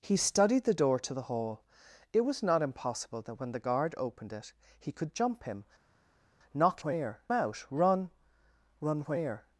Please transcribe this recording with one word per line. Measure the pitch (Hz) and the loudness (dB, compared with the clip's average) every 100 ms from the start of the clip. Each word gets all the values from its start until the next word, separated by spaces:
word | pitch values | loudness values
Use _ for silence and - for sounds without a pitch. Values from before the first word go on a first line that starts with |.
He | - 196 | 2 2
studied | - - 202 254 | 4 4 4 4
the | 233 | 2
door | 170 139 127 | 2 4 2
to | - | 0
the | 131 123 | -8 -4
hall. | 120 113 107 _ _ - - _ | -4 -4 -8 _ _ -20 -20 _
It | 220 | 0
was | 240 269 | 2 0
not | 196 165 | 2 2
impossible | 143 - 127 117 - 117 | 2 -2 -4 -4 -8 -8
that | 110 113 | -8 -8
when | 127 | -6
the | 117 | -4
guard | 123 123 160 151 | 0 0 0 -2
opened | 123 - 104 | -6 -6 -12
it | 107 - _ _ _ | -12 -12 _ _ _
he | - | -12
could | - 160 | -6 -6
jump | - 247 233 | -2 -2 -2
him, | - 101 - _ _ _ _ _ _ _ _ | -8 -10 -12 _ _ _ _ _ _ _ _
knock | 139 175 - | 2 2 2
where | 160 170 127 107 - | -2 -2 -2 -6 -2
out, | 240 127 104 - | 0 0 -4 -8
run... | 135 180 190 180 _ _ _ _ _ _ _ | 2 4 4 -2 _ _ _ _ _ _ _
run | 151 151 | -2 -2
where? | 147 135 147 104 _ | -2 -2 -2 -6 _